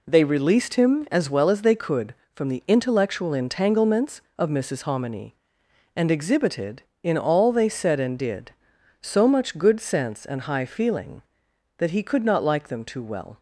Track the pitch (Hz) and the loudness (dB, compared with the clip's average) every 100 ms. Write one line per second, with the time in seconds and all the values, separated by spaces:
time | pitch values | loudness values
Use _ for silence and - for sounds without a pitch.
0 | - 160 147 147 143 226 - - 247 294 | 6 4 6 2 4 2 2 2 2 2
1 | 294 175 139 139 156 202 220 220 - 135 | 0 -2 0 2 2 4 2 0 0 -4
2 | 110 - _ - 139 127 - 226 247 220 | -4 -12 _ -6 -4 -4 2 2 4 0
3 | 196 - 175 139 127 - 196 220 220 214 | 0 -2 -4 -2 -4 -2 0 2 2 2
4 | 277 - _ - 165 143 131 135 - 131 | -2 -8 _ -4 -2 -2 -4 -6 -4 -4
5 | 123 107 110 _ _ _ _ _ _ - | -4 -8 -12 _ _ _ _ _ _ -2
6 | 165 160 160 294 247 - 101 113 _ _ | 0 0 2 0 0 -4 -10 -10 _ _
7 | 170 160 139 170 233 233 220 - 180 147 | -2 0 2 4 4 2 0 0 0 0
8 | 127 127 127 101 - _ _ _ _ _ | -2 -4 -6 -6 -12 _ _ _ _ _
9 | - 196 240 277 254 160 190 220 - 165 | -4 2 4 2 -2 2 2 2 -2 -2
10 | 123 104 - 135 139 135 127 - 233 165 | -2 -8 -8 -8 -4 -4 -4 -2 -2 -2
11 | 139 - _ _ _ _ _ _ 165 190 | -8 -16 _ _ _ _ _ _ -2 -2
12 | 202 277 220 185 147 151 - 120 113 131 | -2 -2 2 2 2 -2 -4 -10 -10 -12
13 | 110 101 - 110 | -8 -10 -10 -16